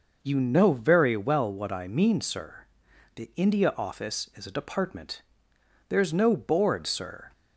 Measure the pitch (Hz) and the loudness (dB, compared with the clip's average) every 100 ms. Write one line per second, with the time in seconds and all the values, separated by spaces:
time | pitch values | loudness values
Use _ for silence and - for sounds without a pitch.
0 | _ _ 139 139 127 139 202 127 113 170 | _ _ -4 -2 2 4 4 4 4 6
1 | 135 110 104 147 110 98 101 92 90 120 | 6 0 0 0 0 -4 -6 -6 -4 0
2 | 214 180 - - 78 - - _ _ - | 2 2 -2 -8 -10 -18 -20 _ _ -20
3 | _ - 117 - 190 202 196 - 98 - | _ -16 -12 0 2 4 2 0 -8 -6
4 | 107 - - - 98 95 - - 185 92 | -8 -8 -10 -14 -8 -8 -6 -4 -4 -8
5 | 78 - _ _ _ _ _ _ _ 190 | -14 -16 _ _ _ _ _ _ _ 0
6 | 180 165 226 170 107 165 208 98 78 - | 0 2 2 2 0 2 2 0 -4 -6
7 | 87 90 - _ _ | -8 -12 -20 _ _